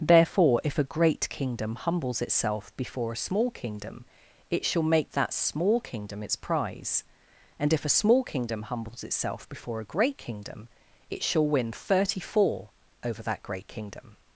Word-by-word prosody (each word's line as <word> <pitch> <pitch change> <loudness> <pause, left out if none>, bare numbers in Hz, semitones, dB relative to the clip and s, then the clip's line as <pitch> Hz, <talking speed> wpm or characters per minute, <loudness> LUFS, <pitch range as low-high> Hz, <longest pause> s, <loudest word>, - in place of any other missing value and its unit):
Therefore, 165 -5 +7
if 150 0 -1
a - - +5
great 160 +3 +2
kingdom 115 -5 -4
humbles 130 -5 -1
itself 105 -2 0
before 120 -2 -4
a 115 - -7
small 220 - 0
kingdom, 105 - -9 0.4
it - - -1
shall 165 - +2
make 160 -1 +2
that 140 - 0
small 195 +10 +2
kingdom 105 - -8
its 105 - 0
prize. - - -1 0.6
And 150 +1 +1
if 155 -1 +2
a 150 - +6
small 235 +5 +6
kingdom 115 - -4
humbles 115 +1 -7
itself - - -2
before 115 -2 -7
a 110 -2 -10
great 235 - +2
kingdom, 105 0 -10 0.4
it - - -6
shall 155 -1 +3
win 130 -6 +1
thirty 195 - 0
four 200 - +2 0.3
over 115 -2 -4
that 110 -1 -4
great 95 0 -7
kingdom. 105 -3 -11
130 Hz, 165 wpm, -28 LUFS, 110-165 Hz, 0.6 s, Therefore